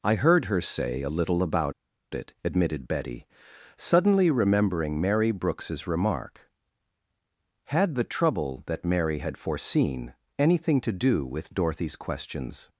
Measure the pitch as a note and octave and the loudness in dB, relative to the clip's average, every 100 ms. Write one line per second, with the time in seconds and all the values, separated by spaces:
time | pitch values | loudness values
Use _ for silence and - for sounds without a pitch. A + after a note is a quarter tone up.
0 | G2+ G#2+ D3 F3 F#2+ F#2+ - - B1 B1+ | 2 2 4 4 2 -2 -2 -4 -2 -2
1 | C#2 D#2+ E2+ F2 F2+ E2+ D2 - _ _ | -2 -2 0 2 2 0 -2 -6 _ _
2 | _ C#2 - _ E2+ F2 F2 D2+ B1 D2+ | _ -10 -10 _ -2 0 0 -2 -4 -6
3 | C2 A#1+ - _ - - - - - F3+ | -4 -10 -14 _ -20 -20 -20 -14 2 4
4 | F#3+ G3 F3+ C3 G2 G2+ G#2 E2+ D#2 D2+ | 6 4 4 4 4 4 4 0 -2 0
5 | F#2 G#2+ A2+ G2 F2+ - - D#2 - E2+ | 0 2 0 0 -2 -2 -6 -6 -2 0
6 | G#2 D2 G#1+ - _ _ _ _ _ _ | 0 -2 -8 -18 _ _ _ _ _ _
7 | _ _ _ _ _ _ - D3+ F#3+ B2+ | _ _ _ _ _ _ -4 0 0 0
8 | A2+ - E3 F#2+ C#2+ C2 - D#2+ F2 F2+ | -4 0 0 0 -4 -6 -6 -4 0 0
9 | D#2+ D2+ D#2 D2 - D2 - D#3 F#2 C2 | 0 -2 -4 -6 -6 -6 -2 0 0 -2
10 | - - _ - D3 F3 - C#3 A#2+ F#2+ | -8 -14 _ 0 2 2 2 0 0 0
11 | C3 F#2 C2 C#2+ - - E2+ D2+ D#2+ - | 0 0 -2 -6 -4 -2 -2 -2 -6 -6
12 | - C#2 - D2+ B1 - - | -6 -6 -6 -6 -8 -10 -18